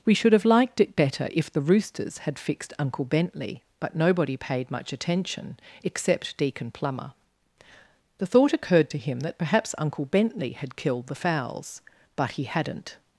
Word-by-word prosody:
We 220 - +7
should 225 +3 +5
have 215 0 +7
liked 235 +2 +6
it 210 +1 +4
better 145 -4 +1
if 165 -1 -1
the 155 - 0
roosters 190 +8 +1
had 150 -3 -6
fixed 150 - -6
Uncle 140 0 -2
Bentley. 155 +6 -2 0.2
But - - -6
nobody 165 -4 +2
paid 130 -1 -4
much - - -7
attention 175 +6 -4 0.2
except - - -1
Deacon 135 -4 -3
Plummer. 135 -2 -6 1.1
The 190 - -2
thought 260 - +6
occurred 175 - +4
to 150 - -5
him 135 -3 -5
that 165 - -6
perhaps 180 +6 +1
Uncle 150 -1 -3
Bentley 205 +6 +1
had 140 -3 -11
killed 125 0 -3
the 145 - -7
fowls. 160 -7 -3 0.4
But - - 0
he - - -5
hadn't. - - -5
160 Hz, 170 wpm, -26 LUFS, 140-195 Hz, 1.1 s, We